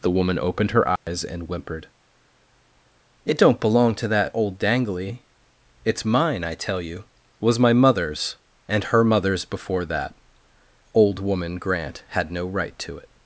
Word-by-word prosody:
The 90 - +1
woman 90 0 +1
opened 105 +4 -1
her 115 -1 +4
eyes 90 -1 -2
and 85 -2 -9
whimpered. 85 -2 -9 1.4
"It - - -1
don't - - +6
belong 115 +1 +4
to 115 - -4
that 105 -1 +1
old 105 -4 -2
dangly! 105 -1 -1 0.7
It's - - -1
mine, 125 - +1
I 80 -1 -4
tell 95 +1 -4
you! 85 +4 -11 0.3
Was 115 +2 +2
my 120 -1 +6
mother's, 120 - +3 0.3
and 105 -1 0
her 115 -1 +4
mother's 95 -5 +2
before 90 -2 -5
that. - - -5 0.8
Old 100 -3 +5
woman 90 -3 -3
Grant 90 -2 -4
had 80 - -2
no 85 +1 -5
right 95 -1 -5
to - - -8
it." - - -21
95 Hz, 160 wpm, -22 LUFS, 90-110 Hz, 1.4 s, don't